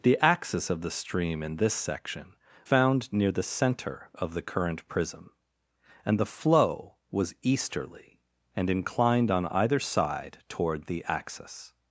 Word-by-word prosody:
The 125 Hz, +1 st, +7 dB
axis 170 Hz, +3 st, +3 dB
of 85 Hz, -3 st, -1 dB
the 85 Hz, -, -4 dB
stream 80 Hz, -1 st, -3 dB
in 80 Hz, +1 st, -6 dB
this 110 Hz, +4 st, +3 dB
section 110 Hz, -, -5 dB, 0.3 s
found 130 Hz, -2 st, +4 dB
near 100 Hz, -1 st, +3 dB
the 95 Hz, -, -2 dB
center 130 Hz, -2 st, -2 dB
of 85 Hz, -3 st, -5 dB
the 85 Hz, -, -3 dB
current 85 Hz, -3 st, -3 dB
prism, -, -, -4 dB, 0.7 s
and 105 Hz, +1 st, +2 dB
the 110 Hz, -, +3 dB
flow 160 Hz, -1 st, +3 dB, 0.2 s
was 95 Hz, -2 st, -1 dB
easterly 130 Hz, -, -2 dB, 0.4 s
and 95 Hz, 0 st, -1 dB
inclined 120 Hz, +5 st, +3 dB
on 90 Hz, -2 st, +1 dB
either 105 Hz, -, +2 dB
side -, -, -2 dB
toward 80 Hz, -3 st, -3 dB
the 85 Hz, -1 st, -5 dB
axis. -, -, -7 dB
95 Hz, 145 wpm, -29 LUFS, 85-125 Hz, 0.7 s, The